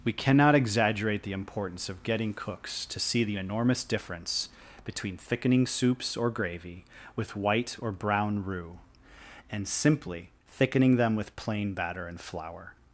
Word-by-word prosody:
We 115 - 0
cannot 140 +5 +7
exaggerate 110 -4 +2
the 100 - -7
importance 95 -2 -6
of 95 -2 -10
getting 110 -2 -1
cooks - - -7
to - - -7
see 120 -1 +2
the 105 -2 -3
enormous 115 +6 0
difference 90 -8 -3 0.3
between 95 -3 -6
thickening 125 +6 +2
soups 125 0 +1
or 120 0 +1
gravy 90 -5 -6 0.3
with - - -5
white 105 +5 +1
or 115 -2 -3
brown 105 0 0
roux 90 -2 -8 0.7
and 100 -2 -5
simply 95 - +1 0.2
thickening 130 -1 +5
them 115 -2 +3
with 105 -1 -7
plain 105 -3 -3
batter 90 -1 -5
and 85 0 -12
flour. 85 -1 -11
105 Hz, 150 wpm, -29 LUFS, 95-120 Hz, 0.7 s, cannot